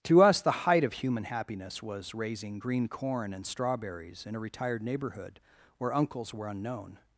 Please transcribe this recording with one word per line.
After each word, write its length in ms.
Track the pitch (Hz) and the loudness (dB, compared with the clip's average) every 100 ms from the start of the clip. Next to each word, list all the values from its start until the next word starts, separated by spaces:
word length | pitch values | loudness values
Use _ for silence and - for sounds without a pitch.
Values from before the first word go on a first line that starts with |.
To 180 | - 170 | 8 10
us 180 | 202 175 | 10 8
the 100 | 151 | 2
height 320 | - - 175 | 2 4 4
of 100 | 139 | 4
human 320 | - 131 120 | 0 -2 -2
happiness 580 | 101 120 110 101 92 - | -2 -6 -6 -8 -8 -10
was 320 | 110 101 90 | -8 -8 -8
raising 440 | 113 110 110 107 104 | -6 -4 -4 -6 -6
green 300 | 120 127 117 | -2 0 0
corn 460 | - 135 127 101 | -2 -4 -2 -4
and 120 | 95 | -6
strawberries 800 | 95 - 123 127 107 85 82 90 | -8 -2 -2 -2 -4 -8 -10 -12
in 80 | 104 | -8
a 60 | 110 | -6
retired 420 | 110 - 123 117 | -6 -4 -2 -2
neighborhood 600 | 113 139 131 101 92 - _ _ - _ | -2 -4 -4 -8 -12 -14 _ _ -20 _
where 160 | 123 | -2
uncles 400 | 135 147 127 110 | 2 0 -2 -8
were 140 | 110 104 | -8 -8
unknown. 520 | 101 110 123 90 95 _ | -6 -6 -8 -12 -18 _